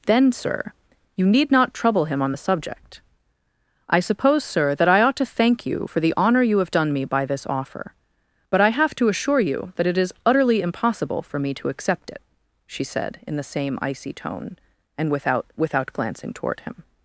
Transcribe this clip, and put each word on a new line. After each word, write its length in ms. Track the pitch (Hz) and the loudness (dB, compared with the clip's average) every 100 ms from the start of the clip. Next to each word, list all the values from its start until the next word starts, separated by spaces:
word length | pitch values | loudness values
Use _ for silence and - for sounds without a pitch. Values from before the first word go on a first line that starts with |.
"Then, 260 | - 226 269 | 2 4 4
sir, 420 | - - - - _ _ _ _ | 2 -6 -6 -8 _ _ _ _
you 100 | - | 0
need 260 | 190 247 294 | 2 4 4
not 220 | 269 254 | 4 2
trouble 320 | - 233 208 | 2 2 2
him 160 | 156 139 | 0 0
on 120 | 135 | -2
the 60 | 139 | -2
subject. 640 | - 185 - - - - _ _ _ _ _ _ _ _ - | -2 -2 -4 -14 -18 -20 _ _ _ _ _ _ _ _ 0
I 100 | 175 | 0
suppose, 440 | - 208 269 302 | 2 2 2 2
sir, 320 | - 175 143 143 | 0 0 0 4
that 120 | 170 | 4
I 140 | 190 | 6
ought 140 | 240 - | 4 2
to 80 | 269 | -4
thank 400 | - 233 240 - | 0 2 2 -2
you 220 | - - | -6 -4
for 140 | 170 | -2
the 140 | 160 - | 0 2
honor 240 | 202 247 | 2 4
you 160 | 240 208 | 4 2
have 160 | 180 | 2
done 200 | 175 156 | 0 0
me 140 | 143 135 | -2 -2
by 200 | 135 139 | -2 -2
this 200 | 139 - | -4 -4
offer, 480 | 135 135 - - _ _ _ _ _ _ | -4 -6 -12 -14 _ _ _ _ _ _
but 120 | 185 | 2
I 80 | 208 | 4
have 260 | 233 311 - | 4 0 2
to 140 | 233 | 0
assure 300 | 185 - 285 | 0 0 2
you 320 | 185 - 180 - | 2 -2 -6 -2
that 120 | 175 | 0
it 100 | 175 | 0
is 160 | 185 - 226 | -2 0 2
utterly 360 | 269 254 226 | 4 4 2
impossible 600 | 170 - 233 220 147 - | -2 0 -2 0 -4 -4
for 180 | - 147 | -4 -4
me 140 | 139 139 | -4 -4
to 140 | 135 | -6
accept 400 | 139 - 180 - | -4 -4 -4 -6
it," 120 | - _ _ _ _ _ | -18 _ _ _ _ _
she 180 | - | -10
said, 360 | 139 - - - - | -6 -4 -6 -10 -8
in 80 | 151 | -8
the 80 | |
same 340 | 139 151 139 131 | -6 -6 -4 -4
icy 300 | 139 139 - | -6 -6 -10
tone, 460 | - - - - 185 _ _ _ - | -10 -10 -8 -10 -14 _ _ _ -6
and 140 | 156 | -2
without 340 | 143 - 127 - - | -2 0 -2 -4 -6
without 380 | 156 139 131 | -2 -2 -4
glancing 400 | - 113 - - | -4 -6 -6 -12
toward 280 | - - - | -8 -8 -8
him. 240 | - - _ _ | -12 -16 _ _